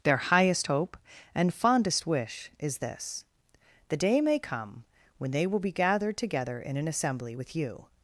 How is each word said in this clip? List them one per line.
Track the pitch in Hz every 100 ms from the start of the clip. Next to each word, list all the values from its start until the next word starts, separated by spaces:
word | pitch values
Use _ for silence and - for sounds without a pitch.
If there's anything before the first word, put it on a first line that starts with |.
Their | 151 135
highest | - 180 185 175
hope | - 143 180 - _ - -
and | - 175
fondest | - 233 254 196 - -
wish | 151 113 - - -
is | 147 131
this | 120 - - - - _ _ _ _ _ _
the |
day | 147 185 262
may | 302 -
come | - 120 107 117 - _ _ _
when | 135
they | 143 185
will | 202
be | 190
gathered | - 180 208 208 208
together | 214 147 127 120
in | 135 139
an | 156
assembly | 156 156 131 120
with | 120 127
you. | 160 135 98 - _